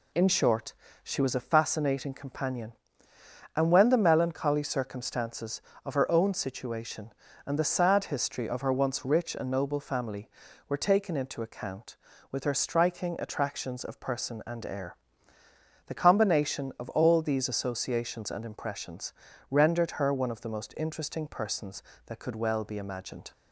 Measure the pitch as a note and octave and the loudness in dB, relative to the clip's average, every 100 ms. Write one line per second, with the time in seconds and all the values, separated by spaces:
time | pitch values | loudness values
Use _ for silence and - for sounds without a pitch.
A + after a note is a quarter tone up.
0 | _ E3 F#3 - C3+ A2+ - _ - - | _ 2 2 4 4 4 -2 _ -20 -20
1 | - - C3+ B2 - D#3 D3 D#3+ D3 C3+ | -8 0 0 0 4 4 4 0 0 0
2 | C#3+ C3 C3+ - C3+ B2+ A2+ - _ _ | -4 -8 -12 -6 -4 -4 -8 -14 _ _
3 | _ _ - - - - E3 F3 A#3 A#3+ | _ _ -20 -20 -6 0 6 8 8 6
4 | F#3 D#3+ E3+ - D#3 D3 C#3+ C#3 C3 B2+ | 6 6 4 0 0 0 0 -2 -2 -6
5 | - C3 A#2 - A2 - _ - - C#3+ | -6 -4 -4 -6 -8 -10 _ -12 -4 0
6 | - E3 G3+ F#3 C3+ - B2 A2+ A#2 - | 4 4 2 -2 -6 -6 -6 -6 -6 -12
7 | G#2+ _ - - - D3 D3 - F3+ G3+ | -12 _ -20 -14 -4 -2 0 2 4 4
8 | - C#3 - - A#2 B2 C3+ C3 C3+ C3 | 2 -4 -4 -4 -4 -2 0 2 0 -2
9 | - D#3 - - B2+ C3 C#3 C#3+ - C3 | 0 0 0 -6 -2 -2 -2 -4 -4 -4
10 | A#2 G#2 G#2 - - - _ C3+ - G3 | -4 -8 -10 -20 -20 -20 _ -4 2 2
11 | - D#3 C3 - A2+ - G#2 F#2+ - - | 2 -4 -4 -6 -8 -6 -8 -8 -12 -20
12 | _ - _ C3+ C#3+ C#3 - E3+ F3+ - | _ -20 _ -4 -2 -2 0 2 2 2
13 | F3 F3 - - C#3+ - C3+ B2 - - | -6 -4 -6 -2 -2 -2 -6 -6 -8 -8
14 | - A#2+ - A2+ - A#2 - G2+ F#2 - | -6 -6 -6 -8 -8 -8 -6 -6 -8 -12
15 | _ _ _ _ _ _ _ _ _ C3 | _ _ _ _ _ _ _ _ _ 4
16 | F3 G3+ G#3 D#3 D3 - C3+ - B2 - | 6 6 6 4 2 -4 -8 -8 -2 4
17 | D#3+ E3 D#3+ C3+ B2+ - B2+ A#2 - A#2+ | 6 6 2 -2 0 -2 -2 -4 -2 -2
18 | A#2 - G#2 G#2+ A2+ G#2 A2+ G2+ - E2+ | -2 -8 -6 -6 -8 -8 -8 -8 -12 -10
19 | - _ - - _ C#3 D#3 E3+ E3+ - | -12 _ -20 -20 _ 4 4 4 0 0
20 | C#3 C3+ B2+ A2+ A#2 G#2+ - - D#3 D3+ | 0 0 -2 -4 -6 -6 -8 -6 -6 -6
21 | D3 D#3+ D3+ - G#2 - G2 - - - | -6 -6 -8 -6 -6 -6 -8 -12 -18 -20
22 | - A2+ - A2+ A2+ A2 G#2 G#2 G2 F#2+ | -14 -8 -8 -4 -2 -2 -4 -6 -6 -8
23 | - - - _ _ | -10 -14 -16 _ _